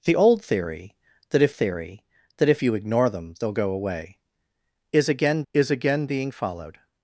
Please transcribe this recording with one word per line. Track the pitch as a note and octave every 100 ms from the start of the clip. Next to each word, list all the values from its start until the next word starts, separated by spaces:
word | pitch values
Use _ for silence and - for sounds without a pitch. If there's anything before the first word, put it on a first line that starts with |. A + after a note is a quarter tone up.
The | -
old | E3 G#3+ A3+
theory | - G2+ E2+ D#2+ F#2+ _ _ _ _
that | C#3+
if | C#3+
theory | - G#2 F2 E2 F#2+ _ _ _ _
that | D3
if | D3
you | B2+
ignore | G#2+ G#2+ A#2 B2
them | F#2+ E2+ E2+
they'll | A2 G#2
go | G2+
away | F#2+ G2 E2+ E2+ _ _ _ _ _ _ _ _
is | D3+ D3
again | C3 D3 D#3 C#3+
is | D3 C#3
again | C3+ C#3 C#3+ C#3+
being | C3+ C3+
followed. | - G2+ F2 D#2 - _ _